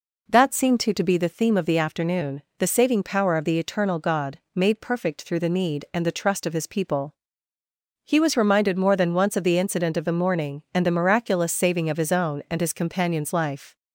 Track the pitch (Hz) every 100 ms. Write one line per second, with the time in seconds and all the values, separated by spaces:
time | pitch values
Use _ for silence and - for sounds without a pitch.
0 | _ _ _ 226 269 - 262 240 - 202
1 | 180 180 170 - 226 202 170 165 156 -
2 | 170 180 143 139 _ _ 180 - 247 220
3 | - 196 196 160 156 165 165 - 202 170
4 | 175 156 139 - _ 180 190 220 - 247
5 | 170 - - 170 170 180 180 147 - 170
6 | 170 - 202 196 170 160 - 208 185 143
7 | 143 _ _ _ _ _ _ _ _ _
8 | - 294 311 269 208 202 202 185 190 196
9 | 175 175 202 208 180 175 196 185 170 165
10 | 160 170 185 175 147 143 _ 180 175 170
11 | 180 220 - 185 170 - 180 175 160 156
12 | 156 180 165 147 - 165 170 - 170 -
13 | 175 165 151 175 151 139 - _ _